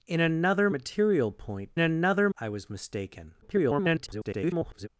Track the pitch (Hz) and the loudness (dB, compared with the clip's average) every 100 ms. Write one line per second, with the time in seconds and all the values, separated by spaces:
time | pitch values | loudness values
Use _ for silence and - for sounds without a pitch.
0 | - 165 165 160 180 196 202 143 - - | -2 0 2 2 2 2 2 0 -4 0
1 | 214 180 110 - - 98 101 - 165 160 | 2 4 2 -2 -10 -10 -6 0 0 2
2 | 180 196 202 - 113 104 - 101 - 107 | 2 2 2 0 -6 -6 -8 -12 -8 -8
3 | 98 - 80 - - 202 139 143 175 160 | -8 -12 -20 -20 -2 2 4 4 2 0
4 | - 104 107 101 160 170 160 - 104 | -2 -8 -6 -2 -2 -2 -4 -10 -14